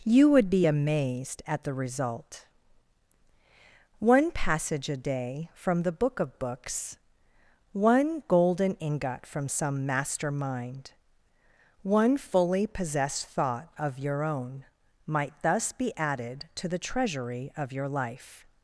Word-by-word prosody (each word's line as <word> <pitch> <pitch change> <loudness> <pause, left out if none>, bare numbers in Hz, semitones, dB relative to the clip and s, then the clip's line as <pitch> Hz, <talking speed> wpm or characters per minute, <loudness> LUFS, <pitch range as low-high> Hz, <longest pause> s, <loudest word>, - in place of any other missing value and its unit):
You 260 +6 +8
would 255 -9 +7
be 190 -2 +5
amazed 145 -4 0
at 150 -1 -4
the 145 - -4
result. 130 -2 -6 1.5
One 260 +9 +6
passage 155 - -1
a 150 - -2
day 130 +4 -5
from 175 -2 0
the 180 +1 0
Book 245 +6 -1
of 150 -9 -3
Books, 125 -1 -5 0.8
one 260 +9 +4
golden 180 +2 +4
ingot 145 -5 -4
from 140 -3 -6
some 140 -2 -1
master 140 +2 -1
mind, 135 -1 -6 0.9
one 215 +6 +5
fully 190 -6 +2
possessed 150 -9 -2
thought 145 -2 -2
of 145 -3 -4
your 145 +2 -2
own 135 -3 -5 0.4
might 145 -2 -2
thus 190 +7 +2
be 255 -4 -3
added 140 -1 -4
to 180 - -5
the 180 - -2
treasury 140 - -3
of 140 -4 -6
your 135 +1 -4
life. 130 -3 -6
150 Hz, 130 wpm, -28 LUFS, 135-185 Hz, 1.5 s, You